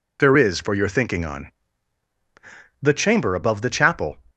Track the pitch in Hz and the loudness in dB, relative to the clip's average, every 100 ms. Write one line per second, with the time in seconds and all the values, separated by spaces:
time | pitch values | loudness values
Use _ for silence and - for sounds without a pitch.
0 | _ - 143 139 113 85 - 101 98 - | _ 0 4 4 4 0 -4 -2 -2 -2
1 | 113 92 80 71 - _ _ _ _ _ | -4 -4 -6 -10 -14 _ _ _ _ _
2 | _ _ _ _ - - _ _ 139 143 | _ _ _ _ -20 -20 _ _ -2 0
3 | 196 226 113 90 113 104 123 - 151 165 | 0 0 0 -2 -2 -2 -4 2 0 0
4 | 78 - _ | -8 -8 _